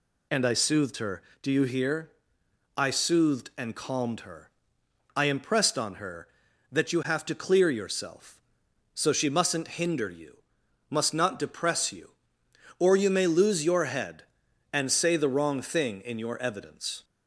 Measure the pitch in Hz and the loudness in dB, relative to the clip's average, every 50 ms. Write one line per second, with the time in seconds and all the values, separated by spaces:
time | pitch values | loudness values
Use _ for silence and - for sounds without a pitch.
0 | _ _ _ _ _ _ 151 135 127 123 117 - - - 156 151 143 123 - - | _ _ _ _ _ _ 0 2 2 2 2 2 2 2 2 2 2 0 -2 -6
1 | 113 104 92 - _ - - _ - 139 135 139 139 123 123 131 127 135 151 160 | -6 -6 -6 -8 _ -20 -20 _ -4 0 2 2 2 2 0 -2 -2 -2 -2 -4
2 | 160 - _ _ _ _ _ _ _ _ _ _ _ _ _ - 139 135 131 - | -6 -14 _ _ _ _ _ _ _ _ _ _ _ _ _ -2 0 0 0 -2
3 | - - 170 170 160 151 143 120 - - _ - 127 113 107 - - - 131 131 | 0 2 4 4 4 4 2 -2 -6 -12 _ -8 -8 -8 -8 -10 -8 -6 -4 -2
4 | 123 117 113 104 - 101 85 78 - _ _ _ _ _ _ _ _ _ _ _ | -2 -2 -4 -6 -10 -14 -16 -16 -18 _ _ _ _ _ _ _ _ _ _ _
5 | _ _ _ 139 143 143 139 135 - - 214 226 190 - - 139 117 101 92 85 | _ _ _ 0 2 2 0 -2 -2 0 2 4 4 2 2 0 -6 -6 -8 -10
6 | 104 92 87 85 82 _ _ _ _ _ _ _ _ _ 127 151 151 - 170 170 | -12 -12 -12 -12 -16 _ _ _ _ _ _ _ _ _ -2 0 0 2 -2 -2
7 | 143 160 160 151 - - 151 - - - 185 190 185 170 131 107 95 87 - - | 0 0 -2 -2 -2 -6 -8 -8 0 2 4 4 4 4 0 -2 -6 -6 -8 -8
8 | 104 85 80 - - - - _ _ _ _ _ _ _ _ _ _ _ _ - | -8 -10 -14 -18 -20 -20 -20 _ _ _ _ _ _ _ _ _ _ _ _ 0
9 | - 156 135 - 156 143 135 170 175 - - 165 160 - - - 170 175 165 131 | 0 2 2 2 0 2 2 2 2 2 0 -2 -6 -8 -6 -4 -2 -2 0 -2
10 | 107 95 87 82 80 73 - _ _ _ _ _ _ _ _ _ _ _ 143 151 | -4 -6 -6 -14 -18 -20 -20 _ _ _ _ _ _ _ _ _ _ _ 0 0
11 | 143 - 151 156 170 185 - - 147 - - - - 170 156 - - - - 87 | 0 0 2 2 0 0 0 -2 -8 -8 -6 -4 -2 -2 0 0 -4 -4 -6 -10
12 | 78 - _ _ _ _ _ _ _ _ _ _ - - - _ 175 185 190 196 | -18 -20 _ _ _ _ _ _ _ _ _ _ -20 -20 -4 _ 4 6 6 6
13 | 202 196 190 190 185 175 160 165 202 214 208 160 147 165 175 175 160 127 123 135 | 4 4 2 2 2 4 4 6 4 4 4 2 2 2 2 2 0 0 -2 -4
14 | 107 87 82 80 - _ _ _ _ _ _ _ _ _ - 143 135 131 - - | -6 -6 -10 -16 -20 _ _ _ _ _ _ _ _ _ -2 -2 0 2 0 2
15 | - 170 170 160 151 139 127 143 147 147 143 131 123 - - 170 147 120 101 95 | 4 4 4 4 2 2 2 2 0 0 -2 -2 -6 -2 0 0 0 0 -4 -8
16 | - 120 117 110 113 117 117 - 127 127 101 101 82 78 78 _ - - - - | -10 -10 -8 -6 -6 -6 -6 -4 -4 -4 -6 -6 -14 -14 -16 _ -8 -8 -8 -10
17 | _ _ _ _ _ | _ _ _ _ _